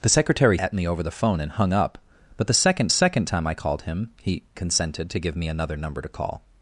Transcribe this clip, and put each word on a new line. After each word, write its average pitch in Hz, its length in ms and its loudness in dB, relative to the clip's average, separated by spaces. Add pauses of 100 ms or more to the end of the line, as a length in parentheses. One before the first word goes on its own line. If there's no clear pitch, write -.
The 123 80 0
secretary 135 520 4
at 92 140 -2
me 90 140 0
over 85 160 0
the 80 80 -2
phone 98 300 0
and 76 100 -4
hung 92 220 2
up, 98 260 0 (380)
but 107 100 -2
the - 60 0
second 185 360 2
second 175 360 2
time 82 220 -2
I 80 80 -2
called 73 280 -2
him 95 280 -4 (100)
he 92 300 -2
consented 82 580 -2
to 92 100 -4
give 80 160 -2
me 82 120 -2
another 78 280 -2
number 73 260 -6
to 71 60 -10
call. - 340 -8 (200)